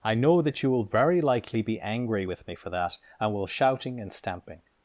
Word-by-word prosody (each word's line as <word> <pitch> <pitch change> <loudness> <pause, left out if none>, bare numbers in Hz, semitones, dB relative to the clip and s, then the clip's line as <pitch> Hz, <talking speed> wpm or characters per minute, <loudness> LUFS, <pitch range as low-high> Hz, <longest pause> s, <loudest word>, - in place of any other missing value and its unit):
I 110 0 +2
know 160 +9 +6
that 150 -4 -1
you 135 - +3
will 120 -4 +2
very 170 - +4
likely 120 -5 +1
be 110 +1 -3
angry 110 -1 -2
with 90 -1 -7
me - - -8
for - - -11
that, 90 -1 -3 0.2
and 105 0 0
will 100 -2 -3
shouting 130 0 +1
and 100 -5 -10
stamping. - - -7
115 Hz, 225 wpm, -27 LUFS, 105-130 Hz, 0.2 s, know